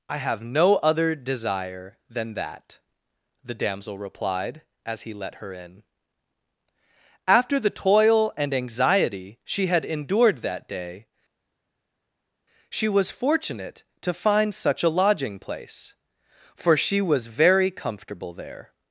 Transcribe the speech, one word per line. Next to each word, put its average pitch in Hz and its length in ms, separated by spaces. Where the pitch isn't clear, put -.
"I 147 80
have 127 240
no 156 360
other 160 380
desire 101 840
than 113 240
that," 80 460
the 120 100
damsel 101 460
replied, 101 640
as 113 200
he 113 100
let 101 220
her 98 180
in. 90 300
After 247 320
the 214 100
toil 214 640
and 143 160
anxiety 123 920
she 190 220
had 165 180
endured 156 560
that 95 260
day, 92 380
she 220 200
was 196 220
fortunate 147 720
to - 120
find 214 400
such - 280
a 170 80
lodging 160 480
place; - 560
for 165 200
she 202 260
was 139 260
very 185 420
comfortable 98 640
there. 73 400